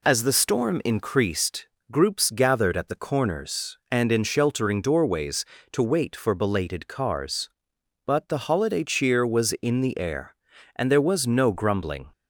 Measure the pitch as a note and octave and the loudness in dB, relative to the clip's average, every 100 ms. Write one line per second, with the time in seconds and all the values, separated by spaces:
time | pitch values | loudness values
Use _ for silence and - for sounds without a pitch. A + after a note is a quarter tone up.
0 | C#3+ A#2+ A#2+ - - G#3 A3 F3 - G#2+ | 4 2 2 0 0 0 0 -2 0 -2
1 | - C#3 G#2 D#2+ - - - _ _ A#2+ | 0 0 2 0 -4 -6 -16 _ _ 2
2 | G3+ G3+ - A2 B2+ C3 G2 F2 - - | 2 2 -2 2 2 4 2 0 -6 -12
3 | - C#3 A#2+ D#2 C2+ - - - _ A#2+ | -2 0 0 -2 -6 -8 -10 -14 _ 0
4 | A#2 A2+ G#2+ - D3 - G#2+ G2+ C3 D#3+ | 2 2 2 2 2 2 0 0 2 2
5 | D3 E2 D2 - - - _ - A2+ E3 | 2 0 -2 -6 -8 -16 _ -2 0 0
6 | C#3+ - - F#2 G2+ G2+ F2+ F2+ - - | -2 -4 -2 0 0 0 -2 -6 -10 -6
7 | C3 D2+ C#2 - - _ _ _ _ _ | -4 -4 -4 -8 -8 _ _ _ _ _
8 | - D3 _ D3 - E3+ A3 F#3 D#3 - | -2 -2 _ -6 -2 0 0 -2 -2 0
9 | C3 B2 B2 A#2 A2+ - A#2+ B2+ C3 - | 2 2 2 2 0 -2 -2 0 0 -2
10 | F2 C#2+ - _ _ - - - B2+ C#3+ | -4 -6 -10 _ _ -20 -16 -4 2 4
11 | D3 F#3+ B2+ A#2+ C3 F#2 G#2+ G2 D#2 C#2+ | 4 0 0 2 2 2 0 0 -2 -8
12 | C2 _ | -10 _